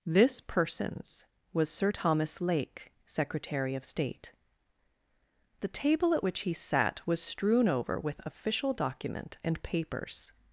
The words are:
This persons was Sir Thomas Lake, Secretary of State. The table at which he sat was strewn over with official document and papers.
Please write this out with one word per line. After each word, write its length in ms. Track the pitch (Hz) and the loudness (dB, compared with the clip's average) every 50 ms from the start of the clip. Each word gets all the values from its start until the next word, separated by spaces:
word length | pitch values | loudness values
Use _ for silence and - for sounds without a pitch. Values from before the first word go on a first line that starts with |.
| _ | _
This 360 | 160 160 185 226 277 - - | 4 6 6 6 6 4 -4
persons 840 | _ - - 185 165 - - - 202 - - - - - - - - _ _ _ _ _ - | _ -2 0 0 0 0 -2 -4 -4 -4 -4 -4 -6 -6 -8 -8 -14 _ _ _ _ _ 0
was 160 | 170 160 - | 0 2 2
Sir 220 | - - 190 202 | 2 2 2 0
Thomas 520 | 208 - - 170 156 156 156 151 - - | 0 2 2 2 4 4 2 0 -2 -2
Lake, 520 | 180 180 175 151 127 - _ - - - _ _ _ | 0 0 2 0 0 -2 _ -20 -20 -20 _ _ _
Secretary 680 | - - - 143 - - 151 - - 147 139 135 131 131 | -6 -2 -2 -2 -2 -2 -6 -4 -2 -2 -2 -2 -2 -2
of 100 | 135 - | -4 -6
State. 480 | - - - 147 - - _ - - _ _ _ _ _ _ _ _ _ _ _ _ _ _ _ _ _ _ _ _ _ _ _ _ _ _ | -4 -2 -2 -2 -2 -4 _ -16 -20 _ _ _ _ _ _ _ _ _ _ _ _ _ _ _ _ _ _ _ _ _ _ _ _ _ _
The 60 | - | -6
table 480 | 190 - - - 294 311 311 349 339 339 | -6 -6 -2 2 2 2 4 4 2 2
at 80 | - | 2
which 180 | - 185 - - | 2 0 -2 -2
he 120 | - 185 | -2 -2
sat 480 | 165 - - - - 139 117 - - - - | -2 -2 -2 0 2 2 2 2 0 -4 -2
was 160 | - 170 165 | 0 0 0
strewn 460 | - - - - 196 208 226 247 247 | 0 -6 -4 0 2 4 4 6 4
over 320 | 196 143 123 117 - - - | 4 2 2 0 -2 -4 -2
with 260 | - 151 143 - - | -2 -4 -6 -4 -8
official 480 | 156 - - - 214 220 - - 269 | -10 -10 -4 -4 -2 -2 0 0 -2
document 640 | 262 - 151 131 135 _ - - - - - - - - | 0 0 -2 -2 -2 _ -8 -6 -6 -6 -8 -10 -14 -6
and 180 | - 165 160 - | -2 -2 -2 -2
papers. 720 | - - - 165 160 _ - - - - - - - - _ _ _ _ | -2 -4 -2 -4 -2 _ -6 -8 -6 -8 -8 -10 -10 -12 _ _ _ _